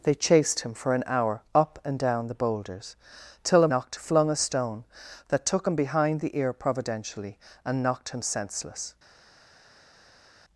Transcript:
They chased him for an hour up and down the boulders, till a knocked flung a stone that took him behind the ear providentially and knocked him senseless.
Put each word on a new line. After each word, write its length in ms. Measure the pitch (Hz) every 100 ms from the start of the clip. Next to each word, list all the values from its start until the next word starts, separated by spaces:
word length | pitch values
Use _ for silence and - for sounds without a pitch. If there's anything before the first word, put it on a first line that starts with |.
They 120 | -
chased 460 | 143 - 165 151 -
him 120 | 120
for 200 | 110 135
an 100 | 127
hour 380 | - 127 113 107 _
up 260 | 151 156 -
and 140 | 147 135
down 280 | 131 117 117
the 80 |
boulders, 600 | 117 120 107 101 92 - - - - - -
till 200 | - 180
a 40 | 165
knocked 280 | 127 - -
flung 340 | - 160 156
a 60 | 151
stone 480 | - 131 120 110 - - - - -
that 160 | 139
took 240 | - 190 190
him 100 | 156
behind 440 | 135 156 151 156
the 160 | 160 147
ear 160 | 131
providentially 840 | 120 139 127 120 110 107 - 101 98 - -
and 180 | - 131
knocked 280 | 127 123 -
him 120 | 123
senseless. 720 | - 113 104 - - - - - - - - - - - - - - - - - - - -